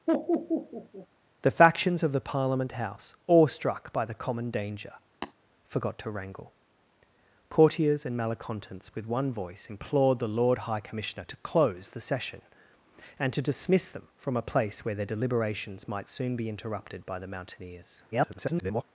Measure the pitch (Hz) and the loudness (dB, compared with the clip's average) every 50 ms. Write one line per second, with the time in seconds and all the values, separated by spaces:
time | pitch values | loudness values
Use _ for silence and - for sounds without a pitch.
0 | _ - 320 - - - 339 - - - 330 277 - - - 220 - - - 190 | _ 4 2 2 4 0 0 0 0 -2 -4 -4 -4 -8 -14 -14 -14 -14 -18 -18
1 | 180 _ _ _ _ _ _ _ - 139 - - 170 165 165 - - 180 180 160 | -18 _ _ _ _ _ _ _ 0 0 8 8 8 8 8 2 0 0 0 2
2 | 170 147 135 135 - - - 135 135 131 131 131 131 131 - 117 113 98 104 - | 0 0 0 -2 -4 -2 -2 -2 0 0 0 0 -2 -4 -4 -6 -6 -6 -8 -10
3 | - - - _ _ - 175 165 156 143 - - - 135 98 - _ - - 139 | -14 -16 -16 _ _ 8 10 10 10 8 4 -2 -2 -2 -2 -2 _ -4 -2 -2
4 | 117 110 117 _ - 143 120 117 120 120 110 110 104 104 104 101 - - - - | -2 -2 -6 _ -4 -4 -4 -2 -4 -4 -4 -4 -4 -4 -6 -8 -10 -14 -18 -20
5 | _ _ _ _ - - _ _ _ _ _ _ _ _ - 156 - 107 95 - | _ _ _ _ -12 -12 _ _ _ _ _ _ _ _ -4 -2 -2 -2 -6 -4
6 | - 117 104 98 95 98 95 - 92 - _ _ _ _ _ _ _ _ _ _ | -8 -8 -6 -6 -8 -8 -12 -14 -16 -18 _ _ _ _ _ _ _ _ _ _
7 | _ _ _ _ _ _ _ _ _ _ - - 156 156 - - 160 147 147 147 | _ _ _ _ _ _ _ _ _ _ 8 8 8 8 8 4 2 2 2 0
8 | - 127 120 120 113 113 113 110 - - 110 104 - - 110 90 - - _ 120 | -2 -4 -2 -2 -2 -2 -2 -4 -4 -6 -6 -6 -6 -10 -14 -14 -14 -10 _ -10
9 | 104 113 117 127 139 139 120 107 92 87 92 - - - 107 98 - - - 143 | -6 -4 -2 0 0 -2 -2 -4 -6 -8 -8 -10 -10 -10 -10 -14 -8 0 4 4
10 | 135 135 131 117 123 107 104 117 120 123 127 110 - 117 110 107 - - - 110 | 6 6 4 2 0 -2 2 2 4 4 4 2 0 -4 -4 -4 -6 -6 -8 -6
11 | 101 - - - 87 - - _ - - - 170 151 117 92 87 98 - - 117 | -6 -6 -8 -10 -12 -12 -16 _ -14 0 4 4 4 4 2 -4 -12 -12 -12 -10
12 | - - 139 123 - - - - _ _ _ _ - _ _ _ _ _ _ - | -4 -4 -4 -4 -4 -8 -10 -14 _ _ _ _ -20 _ _ _ _ _ _ -20
13 | - - - - 143 127 107 147 127 151 131 - - - 185 185 - - - 95 | -20 -20 -8 -4 -2 -2 0 0 -2 0 -2 -2 2 4 4 4 2 -2 -6 -14
14 | - _ _ _ - 139 123 117 113 - - 139 113 101 - - - 113 104 101 | -16 _ _ _ -6 -2 -2 -2 -2 2 0 2 2 2 -4 -6 -4 -4 -4 -2
15 | 104 98 110 107 127 123 123 117 113 107 107 - - 110 98 92 - - 107 101 | -4 -4 -2 -2 0 0 2 0 0 0 -4 -6 -8 -10 -12 -12 -8 -6 -6 -6
16 | 98 - - - 127 127 123 117 113 110 107 98 - 113 107 95 - - - 92 | -6 -8 -6 -6 -4 -4 -2 -4 -4 -4 -6 -6 -6 -6 -6 -6 -8 -10 -12 -12
17 | - - 95 92 92 95 98 92 90 - - - 90 90 90 87 87 - - - | -8 -8 -8 -8 -8 -8 -10 -10 -10 -12 -14 -14 -14 -14 -14 -14 -16 -16 -16 -18
18 | - _ 113 117 - - - - - - 165 170 - 185 208 - - _ | -12 _ 0 0 0 0 -2 -6 -4 -2 -2 -2 -2 -2 -4 -4 -4 _